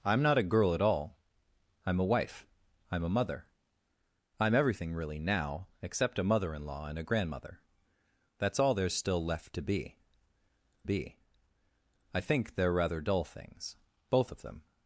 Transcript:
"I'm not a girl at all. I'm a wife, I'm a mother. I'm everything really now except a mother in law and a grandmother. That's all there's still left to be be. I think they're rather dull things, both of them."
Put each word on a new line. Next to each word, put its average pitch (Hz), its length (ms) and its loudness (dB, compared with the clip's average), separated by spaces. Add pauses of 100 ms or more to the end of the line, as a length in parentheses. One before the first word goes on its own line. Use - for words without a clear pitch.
"I'm 107 180 4
not 147 160 4
a 120 60 2
girl 95 300 4
at 82 80 2
all. 82 360 2 (680)
I'm 90 140 0
a 92 60 2
wife, - 420 -2 (440)
I'm 87 120 -2
a 85 60 -2
mother. 92 360 -2 (920)
I'm 110 160 4
everything 107 380 2
really 78 260 -6
now 80 480 -2 (140)
except - 360 -2
a 98 60 0
mother 95 320 0
in 73 100 -8
law 73 220 -8
and 76 100 -6
a 82 60 -6
grandmother. 87 580 -4 (800)
That's 101 200 0
all 139 140 4
there's 95 220 0
still 90 280 0
left 82 300 -4
to 90 80 -4
be 95 360 -4 (840)
be. - 360 -4 (960)
I 92 60 0
think 127 360 -2
they're 90 160 2
rather 85 300 0
dull 90 220 0
things, - 520 -14 (340)
both 127 220 2
of - 100 -14
them." 67 220 -14 (220)